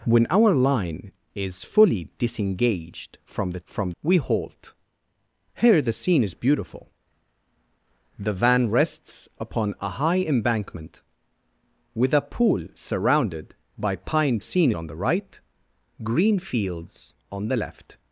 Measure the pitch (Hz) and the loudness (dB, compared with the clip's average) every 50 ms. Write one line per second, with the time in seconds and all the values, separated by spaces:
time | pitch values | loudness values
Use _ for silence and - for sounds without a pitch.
0 | - 120 113 113 117 - 156 202 233 220 175 131 127 135 139 113 92 85 80 78 | 2 4 4 4 4 4 4 4 4 4 4 4 2 2 2 0 -2 -4 -6 -8
1 | 98 98 _ _ _ _ _ 101 98 95 90 - - - - 208 214 185 123 92 | -10 -16 _ _ _ _ _ -6 -6 -6 -6 -10 -14 0 4 4 6 6 4 -2
2 | 82 - _ _ 120 117 - - 101 98 95 92 120 120 104 87 80 82 - - | -6 -10 _ _ -4 -4 -2 -2 -2 -2 0 0 0 0 0 -2 -6 -10 -14 -16
3 | - - - _ _ _ - - 101 92 87 90 _ _ - - 98 92 87 _ | -18 -18 -20 _ _ _ -6 -4 -4 -4 -4 -8 _ _ -6 -4 -4 -4 -6 _
4 | - 151 185 165 - - 117 98 80 - _ _ - - _ _ _ _ _ _ | 0 2 2 2 2 0 -2 -2 -2 -6 _ _ -20 -20 _ _ _ _ _ _
5 | _ _ _ _ _ _ _ _ _ _ _ - - 240 202 160 131 117 110 - | _ _ _ _ _ _ _ _ _ _ _ 2 4 6 6 6 4 0 -2 -2
6 | - 180 180 147 113 92 - _ - 127 147 117 95 - - - - _ _ _ | 0 2 2 4 2 0 -2 _ 0 0 0 0 -2 -8 -12 -16 -16 _ _ _
7 | _ _ _ _ _ _ _ _ _ _ _ _ _ _ _ _ _ _ _ _ | _ _ _ _ _ _ _ _ _ _ _ _ _ _ _ _ _ _ _ _
8 | _ _ _ - 101 107 101 92 117 123 123 127 123 107 104 127 160 - - - | _ _ _ -6 -4 -4 0 2 2 4 4 4 2 2 2 2 2 0 -2 -12
9 | _ - - - - - _ _ - - - 120 107 104 - - - 95 90 98 | _ -14 -12 -12 -14 -16 _ _ -10 -4 -2 -2 0 0 -2 -4 -6 -6 -4 -2
10 | 139 165 180 185 175 151 147 120 104 120 113 110 101 - - 87 78 76 - - | -2 0 0 0 0 0 0 0 2 0 -2 -2 -4 -6 -10 -12 -12 -12 -16 -20
11 | _ _ _ _ _ _ _ _ _ _ _ _ _ _ _ _ _ _ _ 110 | _ _ _ _ _ _ _ _ _ _ _ _ _ _ _ _ _ _ _ 0
12 | 123 131 147 147 - - - - 240 220 135 92 80 - _ - - - 113 95 | 0 2 2 0 0 -2 -2 2 2 2 2 0 -4 -10 _ -14 -6 -4 -2 0
13 | 95 120 139 151 131 95 80 78 76 - - _ _ _ _ 120 107 101 98 92 | 2 2 2 2 0 0 -4 -8 -12 -12 -20 _ _ _ _ -6 -4 -4 -4 -4
14 | _ - - 156 151 143 120 104 - - - 185 170 131 104 85 82 78 78 80 | _ -2 -2 0 2 2 0 -2 -4 -2 0 2 2 2 2 0 -4 -8 -8 -4
15 | 92 117 156 202 202 _ - - _ _ _ _ _ _ _ _ _ _ _ - | -2 -2 -2 -2 -4 _ -20 -20 _ _ _ _ _ _ _ _ _ _ _ -8
16 | 117 113 117 147 196 220 214 190 - - - 117 101 92 87 82 82 - - - | -4 -2 0 2 2 2 2 0 -2 -2 -2 -2 -2 -2 -4 -6 -8 -12 -14 -16
17 | - - _ _ _ _ 101 98 104 110 131 117 85 76 - - - - - _ | -16 -18 _ _ _ _ -6 -6 -4 -2 -2 -2 -4 -6 -10 -18 -20 -20 -20 _
18 | _ _ | _ _